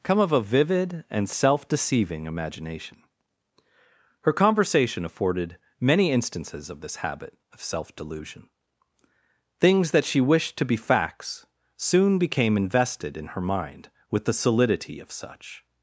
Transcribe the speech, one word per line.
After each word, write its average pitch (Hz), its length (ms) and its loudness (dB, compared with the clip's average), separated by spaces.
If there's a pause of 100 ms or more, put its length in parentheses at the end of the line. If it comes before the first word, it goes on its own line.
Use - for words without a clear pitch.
come 196 160 2
of 190 120 2
a 139 100 4
vivid 160 680 0
and 104 200 -2
self 139 380 2
deceiving 85 580 0
imagination. 80 720 -8 (1200)
Her 156 120 2
conversation 180 720 2
afforded 90 520 -2 (220)
many 160 320 2
instances 82 580 -4
of 73 120 -12
this 76 160 -12
habit - 400 -8 (160)
of - 100 -20
self - 320 -8
delusion. 78 540 -12 (1120)
Things 185 300 4
that 151 140 4
she - 160 0
wished 156 360 2
to 147 80 -2
be 117 120 0
facts - 680 -2 (300)
soon 190 420 2
became 120 380 0
invested 98 600 -2
in 78 120 -10
her - 120 -8
mind 90 480 -6 (220)
with 107 140 -2
the 113 80 0
solidity 110 680 0
of - 120 -18
such. - 520 -18 (180)